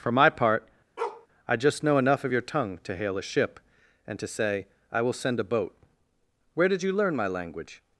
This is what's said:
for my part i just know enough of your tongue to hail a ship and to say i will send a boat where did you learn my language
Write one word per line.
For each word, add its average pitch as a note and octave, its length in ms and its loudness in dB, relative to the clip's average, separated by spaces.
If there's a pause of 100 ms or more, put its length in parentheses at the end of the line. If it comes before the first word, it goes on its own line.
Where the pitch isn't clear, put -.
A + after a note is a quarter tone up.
for A#2+ 100 -2
my C#3 200 6
part A2+ 360 2 (760)
i B2 120 0
just C#3 260 0
know D3+ 140 4
enough C3 260 4
of C3 80 -2
your B2 100 0
tongue A2+ 440 -4
to G2+ 100 -8
hail G2 240 -4
a F#2 40 -4
ship - 360 -2 (480)
and G#2+ 140 -8
to G#2 80 -6
say G2+ 400 -2 (240)
i A#2 100 0
will B2 100 0
send B2 280 -2
a F#2+ 100 -6
boat A2+ 260 -2 (800)
where F3 140 4
did F#3 160 -2
you F#3+ 80 0
learn F#3+ 240 0
my G#2+ 100 0
language E2+ 560 -6 (180)